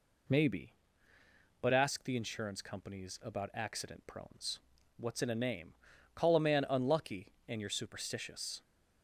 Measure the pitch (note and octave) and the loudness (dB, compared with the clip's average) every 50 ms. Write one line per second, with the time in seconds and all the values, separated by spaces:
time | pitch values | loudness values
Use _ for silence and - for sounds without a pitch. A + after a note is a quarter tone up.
0 | _ _ _ _ _ - C3+ D3 D#3+ C3+ G2+ D#2+ B1+ - _ _ _ _ _ _ | _ _ _ _ _ 2 4 6 6 4 2 -2 -10 -14 _ _ _ _ _ _
1 | _ _ _ - - _ _ _ _ _ _ _ - B2 B2+ C3 C#3 C#3 - - | _ _ _ -20 -20 _ _ _ _ _ _ _ 2 4 6 6 4 4 0 -6
2 | _ - B2+ A#2+ G#2+ - - - A2+ G#2 G2 - - - - F#2+ _ G2+ G2 F#2+ | _ -2 -2 -2 -2 -4 -4 -4 -4 -4 -6 -8 -10 -10 -10 -10 _ -8 -10 -8
3 | F#2 F#2 - - - A#2+ A2 G2+ G2 G2 - A#2 A2 G#2 - - - - E2+ E2 | -10 -10 -12 -10 -12 -6 -4 -4 -4 -4 -4 -6 -6 -4 -6 -8 -8 -8 -12 -16
4 | _ - - - - - - - - - - - _ _ _ _ _ _ _ - | _ -12 -12 -12 -12 -12 -16 -8 -8 -8 -8 -8 _ _ _ _ _ _ _ -6
5 | A#2 A#2 - - C#3+ B2 A2+ A2+ B2 B2+ A2+ F2 D#2+ D#2+ - _ - - - - | -6 -6 -2 0 0 0 0 0 0 -2 -2 -4 -10 -16 -20 _ -20 -20 -20 -20
6 | - _ _ - - E3+ E3+ D#3+ D#3 D3+ D3 C#3+ C#3 - C3+ C3 B2+ B2+ D#3 D#3+ | -20 _ _ 4 6 6 8 8 6 6 4 4 4 4 2 2 4 4 2 2
7 | - - G#2 F#2 F#2 - _ _ _ - A#2 A2 G#2 G2+ - - A2+ - - - | 2 -4 -8 -8 -8 -14 _ _ _ -6 -6 -4 -4 -4 -4 -4 -6 -6 -8 -10
8 | - - - A2+ - - D#2+ - - - - - _ _ _ _ _ _ _ _ | -6 -6 -6 -6 -6 -8 -8 -8 -8 -8 -8 -10 _ _ _ _ _ _ _ _